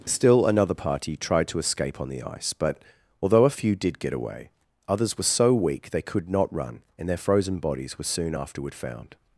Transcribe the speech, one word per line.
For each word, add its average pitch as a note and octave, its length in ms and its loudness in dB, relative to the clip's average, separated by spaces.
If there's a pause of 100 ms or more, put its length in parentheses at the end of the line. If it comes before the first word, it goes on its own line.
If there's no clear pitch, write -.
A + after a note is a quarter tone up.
Still B2 400 6
another G#2 280 4
party D2 420 -4
tried E2 340 0
to E2+ 100 -4
escape C#2 420 -4
on C2 80 -6
the C2 140 -8
ice, - 300 -8
but, D2+ 280 -2 (400)
although A2 240 6
a C#3+ 40 4
few A2 260 0
did F#2 240 -2
get C2 140 -4
away, A#1+ 360 -8 (380)
others G#2 300 0
were F#2 60 -6
so A#2+ 300 4
weak E2 360 0
they E2 120 -2
could F2+ 280 -6
not G2 240 2
run, B1 280 -6 (160)
and E2+ 100 -6
their F2+ 100 0
frozen F#2+ 420 0
bodies C2+ 380 -4
were D2+ 60 -10
soon E2 320 -4
afterward C#2+ 400 -8
found. A#1 440 -12 (200)